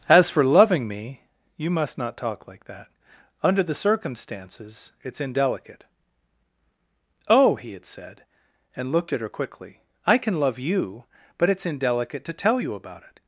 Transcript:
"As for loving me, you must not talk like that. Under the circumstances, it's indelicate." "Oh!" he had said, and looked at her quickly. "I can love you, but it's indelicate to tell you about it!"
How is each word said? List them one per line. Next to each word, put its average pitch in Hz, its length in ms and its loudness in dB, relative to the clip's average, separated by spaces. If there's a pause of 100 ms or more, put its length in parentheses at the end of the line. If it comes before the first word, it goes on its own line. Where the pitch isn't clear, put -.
"As 170 200 8
for 151 140 2
loving 156 440 4
me, 107 360 -10 (340)
you 156 120 -4
must 165 280 -2
not 117 200 -6
talk 113 300 -8
like 95 180 -20
that. 98 220 -16 (560)
Under 190 200 2
the 160 100 -2
circumstances, 113 1200 -4 (100)
it's 127 180 -8
indelicate." 131 640 -2 (1400)
"Oh!" 240 280 6
he 110 180 -12
had 92 120 -14
said, - 380 -14 (520)
and 127 160 -6
looked 165 220 0
at 117 80 -4
her 110 80 -8
quickly. - 520 -10 (240)
"I 240 120 4
can 185 220 -2
love 131 200 0
you, 127 460 -4 (320)
but 175 120 2
it's 190 160 -2
indelicate 127 600 -2
to 165 80 -8
tell 240 260 2
you 143 180 -4
about 92 280 -14
it!" - 60 -20 (180)